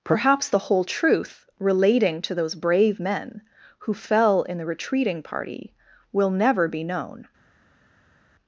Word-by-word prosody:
Perhaps 275 +4 +2
the 200 0 0
whole 190 -3 +2
truth 325 - -1
relating 195 -2 +3
to 185 - -4
those 170 0 -3
brave 180 +4 +2
men, 205 +4 -5 0.4
who 215 - -4
fell 215 -1 +2
in 180 - -8
the 165 - -7
retreating 170 - -3
party, - - -9 0.4
will 200 -1 +2
never 195 -2 +2
be 160 0 -6
known. 180 +2 -7
195 Hz, 135 wpm, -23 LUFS, 175-220 Hz, 0.4 s, relating